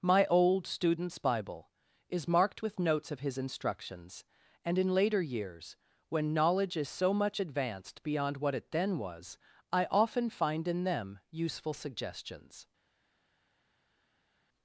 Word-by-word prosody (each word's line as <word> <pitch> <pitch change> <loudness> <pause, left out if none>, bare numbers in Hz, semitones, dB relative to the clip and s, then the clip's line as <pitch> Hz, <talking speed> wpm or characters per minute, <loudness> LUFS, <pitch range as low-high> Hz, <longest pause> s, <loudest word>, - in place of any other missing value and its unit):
My 185 +2 +7
old' 180 +1 +5
Student's 170 0 0
Bible" 110 -4 -2 0.4
is 175 -4 -3
marked 175 +5 +3
with 215 -2 -4
notes 155 -3 +1
of 140 -3 -6
his 135 -2 -3
instructions, 95 -8 -6 0.4
and 170 +1 0
in 185 0 +3
later 200 +1 +4
years, 105 - -6 0.3
when 155 0 0
knowledge 175 +3 +3
is 150 -2 -1
so 185 +7 +1
much 205 -1 +1
advanced 130 - -4
beyond 145 -2 -1
what 140 -1 -1
it - - -7
then 180 +2 +1
was, 95 -1 -9 0.3
I 180 0 +3
often 230 +3 +3
find 160 -1 -1
in 175 +1 0
them 100 - -3
useful 160 -1 -3
suggestions. 145 -5 -9
165 Hz, 135 wpm, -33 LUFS, 140-185 Hz, 0.4 s, My